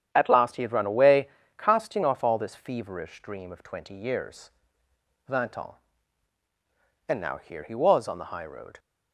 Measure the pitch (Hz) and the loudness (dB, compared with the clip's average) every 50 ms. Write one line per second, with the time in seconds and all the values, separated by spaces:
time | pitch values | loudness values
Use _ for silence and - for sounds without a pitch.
0 | _ _ _ 139 143 - 208 123 120 120 - - 123 107 117 113 101 101 104 120 | _ _ _ 2 4 6 4 4 4 2 -2 -6 -6 -2 0 -2 0 0 4 6
1 | 135 143 143 139 135 - _ _ _ _ _ - - 208 220 226 220 - - 214 | 8 8 8 6 2 -4 _ _ _ _ _ -2 2 2 2 2 0 -4 -4 0
2 | 180 143 127 - - 120 113 107 110 95 - - _ - 131 117 104 101 95 87 | 0 0 0 0 0 0 0 0 -4 -8 -10 -14 _ -8 -6 -6 -6 -8 -8 -10
3 | 80 - - - - - 104 95 92 90 90 - _ - - 92 92 - 98 95 | -10 -10 -14 -18 -14 -12 -12 -12 -12 -14 -16 -16 _ -12 -12 -12 -12 -14 -14 -10
4 | 104 127 127 101 - - - - - - _ _ _ _ _ _ _ _ _ _ | -6 -4 -4 -4 -4 -8 -14 -20 -20 -20 _ _ _ _ _ _ _ _ _ _
5 | _ _ _ _ _ - 131 131 123 113 - - - - - _ _ _ _ _ | _ _ _ _ _ -4 -2 -2 -2 -4 -6 -12 -12 -12 -16 _ _ _ _ _
6 | _ _ _ _ _ _ _ _ _ _ _ _ _ _ _ _ _ _ _ _ | _ _ _ _ _ _ _ _ _ _ _ _ _ _ _ _ _ _ _ _
7 | _ - 147 110 87 73 65 - - - 82 78 76 - 113 117 151 196 185 139 | _ -6 -4 -4 -4 -6 -8 -8 -12 -14 -14 -14 -12 -10 -4 0 4 4 4 4
8 | 110 - 90 85 80 - - 87 82 78 69 57 - - - - _ _ _ _ | 2 -4 -10 -10 -10 -10 -10 -12 -12 -12 -14 -16 -18 -18 -20 -20 _ _ _ _
9 | _ _ | _ _